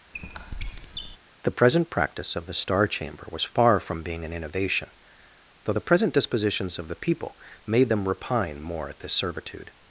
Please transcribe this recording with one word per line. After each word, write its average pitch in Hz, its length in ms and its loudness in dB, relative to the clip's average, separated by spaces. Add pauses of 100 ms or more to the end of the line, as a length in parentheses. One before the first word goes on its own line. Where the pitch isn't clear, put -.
(1400)
The - 80 2
present 123 380 4
practice - 460 -2
of 82 100 -6
the 90 80 -8
star 98 320 4
chamber 76 460 -6
was 80 120 -4
far 117 360 4
from 82 240 -6
being 82 200 -6
an 80 80 -6
innovation; 85 600 -2 (720)
though 107 100 0
the 104 80 2
present 175 340 2
dispositions 104 640 2
of 80 120 -8
the 82 80 -6
people - 400 -2 (280)
made 113 260 4
them 104 200 2
repine 92 500 -2
more 78 300 -6
at - 120 -14
this 82 120 -6
servitude. - 580 -6 (200)